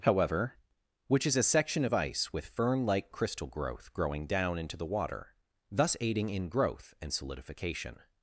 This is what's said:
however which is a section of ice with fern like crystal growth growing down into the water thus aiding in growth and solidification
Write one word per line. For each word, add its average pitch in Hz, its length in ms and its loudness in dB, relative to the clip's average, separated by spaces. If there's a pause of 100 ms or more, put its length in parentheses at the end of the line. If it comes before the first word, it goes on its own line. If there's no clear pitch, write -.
however 95 560 4 (500)
which 139 180 4
is 139 100 2
a 127 80 4
section 156 420 2
of 117 100 2
ice 80 380 0
with 80 140 -4
fern 123 400 0
like 98 260 0
crystal - 360 -4
growth 65 460 -6
growing 76 340 0
down 92 320 0
into 82 180 -6
the 85 80 -4
water 85 500 -4 (360)
thus 143 300 2
aiding 110 280 0
in 95 200 -2
growth 110 520 0
and 76 120 -6
solidification 67 840 -6 (260)